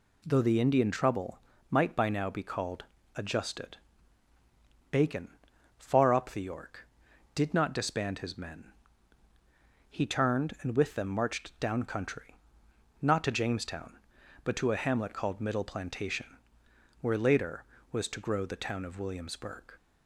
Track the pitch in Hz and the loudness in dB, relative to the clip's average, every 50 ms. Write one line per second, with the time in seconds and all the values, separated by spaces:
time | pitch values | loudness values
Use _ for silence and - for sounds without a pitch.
0 | _ _ _ _ _ 156 147 135 117 117 113 113 117 135 139 131 117 104 95 - | _ _ _ _ _ 2 2 4 6 6 4 6 4 6 6 4 4 4 2 2
1 | - 131 120 101 90 - - - _ _ _ _ _ _ 131 135 165 170 - - | 2 2 2 2 -4 -6 -10 -16 _ _ _ _ _ _ 2 2 2 2 2 0
2 | 110 107 104 101 98 95 95 101 92 - - 107 92 90 90 - - _ _ _ | 2 2 2 0 -2 -2 -4 -6 -8 -6 -4 -4 -4 -4 -6 -10 -12 _ _ _
3 | _ _ _ - 104 98 - 110 - - - - - - - - _ _ _ _ | _ _ _ -8 -6 -2 -2 -2 -2 -2 -8 -10 -12 -12 -16 -20 _ _ _ _
4 | _ _ _ _ _ _ _ _ _ _ _ _ _ _ _ _ _ _ - 135 | _ _ _ _ _ _ _ _ _ _ _ _ _ _ _ _ _ _ 2 2
5 | 151 156 - 95 87 - - _ _ _ _ _ _ _ _ _ - - - 131 | 2 2 0 -8 -10 -10 -18 _ _ _ _ _ _ _ _ _ -6 4 6 6
6 | 135 131 123 131 - - - 107 92 92 - - - - - - - _ _ _ | 8 8 6 4 2 -2 -8 -8 -8 -6 -8 -10 -12 -16 -20 -20 -20 _ _ _
7 | _ _ - _ _ _ _ - 147 151 - 170 156 - - 123 107 - - 110 | _ _ -20 _ _ _ _ -2 0 2 2 2 2 2 0 -4 -4 -2 -2 -2
8 | 101 101 95 - - 87 85 - 90 82 80 80 - - _ _ _ _ _ _ | -2 -2 -4 -6 -8 -10 -8 -10 -10 -12 -12 -16 -18 -20 _ _ _ _ _ _
9 | _ _ _ _ _ _ _ _ _ _ _ _ _ _ _ _ _ _ - - | _ _ _ _ _ _ _ _ _ _ _ _ _ _ _ _ _ _ -2 -2
10 | 147 113 - - 135 127 123 127 147 156 - - - 127 113 127 151 - - 117 | -2 0 2 2 4 4 4 2 0 -2 -6 -6 -6 2 4 4 4 4 2 -4
11 | 98 98 98 107 117 120 - - - - - _ - 107 110 120 117 - - 104 | -2 0 0 0 0 0 -2 -6 -10 -12 -6 _ -4 -2 0 -2 -2 -2 -4 -6
12 | 92 - - - - - - _ _ _ _ _ _ - _ _ _ _ _ _ | -6 -6 -10 -12 -16 -18 -20 _ _ _ _ _ _ -20 _ _ _ _ _ _
13 | 135 143 156 165 - 139 113 117 113 117 117 110 - - - 82 82 - - - | 2 2 2 2 2 -2 0 0 0 0 0 -2 -4 -6 -10 -10 -12 -14 -20 -20
14 | _ _ _ - - - - - _ 123 117 - 135 120 110 - - - 131 117 | _ _ _ -20 -20 -20 -20 -6 _ -4 -2 0 0 0 0 0 0 0 0 0
15 | 107 101 - - - 101 92 98 107 107 104 107 101 - - 104 92 90 - - | 0 -4 -4 -2 -2 -2 -2 -2 -2 -2 -2 -2 -4 -4 -6 -8 -8 -6 -6 -6
16 | 104 92 - - - - - - _ _ _ _ _ _ _ _ _ _ _ _ | -4 -4 -4 -6 -8 -12 -18 -20 _ _ _ _ _ _ _ _ _ _ _ _
17 | - 120 113 107 110 127 143 131 104 82 - - - _ - - _ _ - 117 | -2 0 0 4 6 6 6 6 4 -2 -8 -12 -16 _ -20 -20 _ _ -4 -4
18 | 101 - - 107 - 117 107 98 98 92 95 - - - 104 95 92 87 87 98 | -2 -4 -8 -8 -2 -2 0 0 -2 -4 -6 -8 -6 -6 -6 -6 -6 -8 -8 -6
19 | 98 95 92 90 85 82 - - - 104 - - _ - - _ _ _ _ _ | -6 -6 -6 -8 -8 -10 -12 -10 -10 -12 -12 -12 _ -20 -20 _ _ _ _ _
20 | _ | _